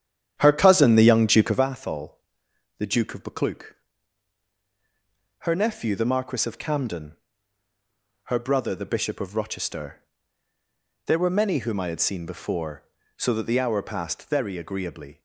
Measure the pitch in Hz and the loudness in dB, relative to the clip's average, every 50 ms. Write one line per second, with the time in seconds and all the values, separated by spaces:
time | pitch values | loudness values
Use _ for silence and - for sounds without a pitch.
0 | _ _ _ _ _ _ _ _ - 151 147 - - 190 185 - 147 120 113 110 | _ _ _ _ _ _ _ _ 4 4 4 8 6 6 8 8 6 6 8 8
1 | 113 113 113 113 113 104 - 110 104 - 104 131 131 135 131 - - 95 80 73 | 8 8 8 6 4 6 6 4 4 4 2 0 0 0 -2 -8 -8 -8 -6 -6
2 | 73 - _ _ _ _ _ _ _ _ _ _ _ _ _ _ 104 101 - 120 | -8 -12 _ _ _ _ _ _ _ _ _ _ _ _ _ _ -6 -2 0 0
3 | 110 - - 101 - - - - 147 117 - - - - - _ _ _ _ _ | 0 -2 -6 -12 -12 -12 -4 -2 -2 -2 -2 -6 -14 -20 -20 _ _ _ _ _
4 | _ _ _ _ _ _ _ _ _ _ _ _ _ _ _ _ _ _ _ _ | _ _ _ _ _ _ _ _ _ _ _ _ _ _ _ _ _ _ _ _
5 | _ _ _ _ _ _ _ _ - 170 165 180 202 226 220 - - 110 101 95 | _ _ _ _ _ _ _ _ -4 -2 0 0 -2 -2 -4 -4 -4 -4 -2 0
6 | 113 120 131 131 123 - - 120 - 120 - - - - 151 143 135 107 92 82 | 0 0 0 -2 -2 -4 -6 -4 -4 -6 -6 -8 -6 -4 -2 -2 -2 -4 -6 -8
7 | 78 73 73 _ _ _ _ _ _ _ _ _ _ _ _ _ _ _ _ _ | -8 -12 -18 _ _ _ _ _ _ _ _ _ _ _ _ _ _ _ _ _
8 | _ _ _ _ _ - 127 120 113 131 139 131 110 113 95 87 98 - 117 110 | _ _ _ _ _ -2 -2 -2 0 0 0 0 0 -2 -4 -4 -4 -4 -2 -2
9 | - - 104 - 101 92 101 110 104 - - - - - - 82 76 73 - _ | -2 -6 -6 -6 -8 -4 -4 -4 -4 -4 -8 -8 -8 -8 -6 -8 -8 -10 -12 _
10 | _ _ _ _ _ _ _ _ _ _ _ _ _ _ _ _ _ _ _ _ | _ _ _ _ _ _ _ _ _ _ _ _ _ _ _ _ _ _ _ _
11 | _ - 160 165 180 180 180 202 214 208 180 135 - 117 107 98 92 87 82 80 | _ -2 0 0 0 0 0 0 0 0 -2 -2 -2 -2 -2 -2 -2 -4 -4 -4
12 | - - 101 87 85 82 87 - - - 98 85 80 78 73 - _ _ _ _ | -4 -4 -4 -6 -6 -8 -10 -8 -6 -4 -4 -2 -4 -6 -8 -12 _ _ _ _
13 | _ _ _ - - 127 113 110 110 113 120 127 131 123 113 101 98 - 107 95 | _ _ _ -4 -2 -2 -2 -2 -2 -2 -2 0 0 0 -2 -4 -4 -4 -6 -6
14 | 85 85 - - - _ 147 143 123 101 92 85 80 - 98 98 92 87 76 78 | -6 -6 -8 -12 -6 _ -4 -2 -2 -4 -6 -8 -8 -6 -6 -6 -6 -6 -8 -12
15 | 73 71 73 _ | -16 -16 -16 _